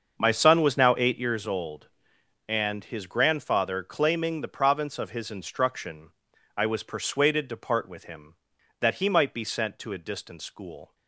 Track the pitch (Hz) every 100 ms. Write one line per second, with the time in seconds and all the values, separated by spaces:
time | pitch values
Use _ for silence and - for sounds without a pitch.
0 | _ _ 113 110 156 165 151 131 127 123
1 | 127 123 123 113 101 95 82 76 - _
2 | _ _ _ _ - 110 104 104 - 113
3 | 92 117 143 156 - 107 92 95 90 -
4 | 151 170 165 160 113 - 139 143 147 -
5 | 104 123 110 101 - - 127 - 87 78
6 | 80 _ _ _ _ - 110 110 - 104
7 | - - 147 151 131 113 - 113 - 85
8 | - 78 76 _ _ _ _ _ 117 -
9 | 196 180 143 120 110 - 110 - 113 95
10 | 82 98 - 85 - - 92 73 80 _